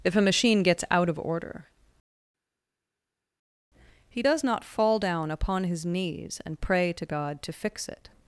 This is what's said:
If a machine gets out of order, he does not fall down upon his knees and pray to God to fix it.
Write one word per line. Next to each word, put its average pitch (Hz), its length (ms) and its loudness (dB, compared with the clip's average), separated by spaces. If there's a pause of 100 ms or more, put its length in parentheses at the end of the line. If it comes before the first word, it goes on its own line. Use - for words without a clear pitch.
If 180 120 0
a 208 60 6
machine 202 420 4
gets 175 260 2
out 175 200 2
of 156 100 -4
order, 165 460 -8 (2500)
he 233 140 -4
does 294 200 4
not 240 220 0
fall 220 360 2
down 170 300 0
upon 185 360 0
his 170 180 -2
knees 175 640 -4
and 160 140 -8
pray 180 340 2
to 165 120 -8
God 147 360 -4
to - 100 -10
fix - 360 -6
it. - 220 -16 (180)